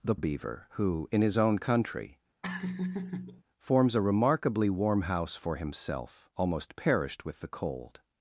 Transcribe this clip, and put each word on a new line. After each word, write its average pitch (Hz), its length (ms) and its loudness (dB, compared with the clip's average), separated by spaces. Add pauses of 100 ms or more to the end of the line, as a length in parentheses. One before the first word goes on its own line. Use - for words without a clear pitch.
The 110 120 2
beaver, 71 580 -4
who, 87 380 0
in 107 100 4
his 107 180 4
own 107 180 4
country, 110 600 -2 (1400)
forms 127 380 4
a 113 60 6
remarkably 110 680 2
warm 101 340 2
house 87 320 -2
for 82 200 -4
himself, 69 800 -8
almost 90 380 -2
perished 90 500 0
with 80 140 -8
the - 80 -10
cold. 65 520 -8 (220)